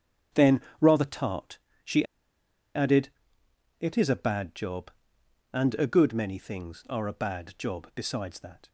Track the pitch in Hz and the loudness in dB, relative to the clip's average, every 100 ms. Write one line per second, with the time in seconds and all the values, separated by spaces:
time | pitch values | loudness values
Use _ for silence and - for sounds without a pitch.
0 | _ _ _ - 139 135 - _ 156 156 | _ _ _ 4 6 6 0 _ 4 4
1 | 143 - 120 92 _ - _ _ - 151 | 0 -4 -4 -4 _ -20 _ _ -2 -2
2 | - _ _ _ _ _ _ 147 139 139 | -2 _ _ _ _ _ _ -4 2 2
3 | 139 _ _ _ _ _ _ _ 170 233 | 2 _ _ _ _ _ _ _ -4 0
4 | 175 127 120 104 92 - 98 90 - _ | 0 0 0 -2 -6 -8 -8 -8 -12 _
5 | _ _ _ _ _ 127 135 - 139 185 | _ _ _ _ _ -2 -2 0 2 4
6 | 143 113 104 95 - 98 85 82 - 120 | 4 2 -4 -6 -8 -10 -10 -14 -8 -6
7 | 104 - 107 90 85 - 120 90 - - | -6 -4 -6 -6 -10 -10 -8 -8 -10 -12
8 | - 113 95 - 90 82 - | -8 -8 -8 -12 -18 -20 -20